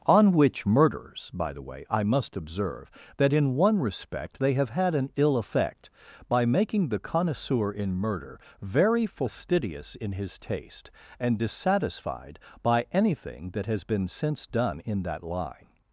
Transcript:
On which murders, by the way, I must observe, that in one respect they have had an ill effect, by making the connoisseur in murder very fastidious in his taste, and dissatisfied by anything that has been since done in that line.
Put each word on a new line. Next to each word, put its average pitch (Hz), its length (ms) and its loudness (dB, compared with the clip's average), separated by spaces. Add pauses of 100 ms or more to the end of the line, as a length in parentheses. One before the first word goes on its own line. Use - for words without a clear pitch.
On 202 240 8
which 151 340 4
murders, - 680 2
by 80 200 -4
the 69 80 -10
way, 65 280 -12
I 107 140 2
must 123 320 0
observe, 80 540 -6 (280)
that 139 160 4
in 143 220 2
one 202 220 4
respect 95 600 -4
they 135 160 2
have 127 160 0
had 175 240 0
an 139 200 0
ill 143 220 4
effect, - 540 -2 (360)
by 123 160 2
making 170 460 2
the 107 100 0
connoisseur 139 720 0
in 101 220 -2
murder 98 460 -4 (220)
very 190 440 2
fastidious 120 880 -4
in 101 200 -6
his 95 260 -6
taste, - 500 -8 (300)
and 120 200 0
dissatisfied 110 1000 -4 (240)
by 120 300 2
anything 90 580 -2
that 98 140 -4
has 107 180 -2
been 98 240 0
since - 400 -4
done 113 340 -2
in 101 220 -4
that 85 200 -6
line. 85 440 -6 (260)